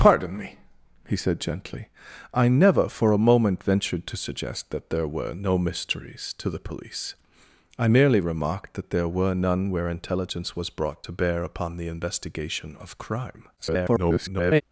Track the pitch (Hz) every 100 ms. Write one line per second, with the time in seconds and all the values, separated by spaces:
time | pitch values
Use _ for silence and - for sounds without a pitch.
0 | - 95 85 107 98 - - - _ _
1 | - 101 - 85 - 82 - 117 107 _
2 | - - - 120 123 127 190 127 85 -
3 | 110 104 113 120 107 92 - 98 - 85
4 | - - - 69 64 - - 76 _ 82
5 | 78 76 57 82 98 92 87 82 - -
6 | 78 - - - 101 87 - 85 - -
7 | - - _ _ _ _ _ - 117 120
8 | 143 110 85 82 76 95 - - - 87
9 | 85 90 95 92 92 90 98 90 87 85
10 | - 95 92 87 87 - 87 - 76 73
11 | - 87 90 85 85 - 87 85 85 82
12 | 85 - 82 80 78 - 80 73 - -
13 | - 110 127 - - _ - 82 90 117
14 | 87 82 - 95 87 151 _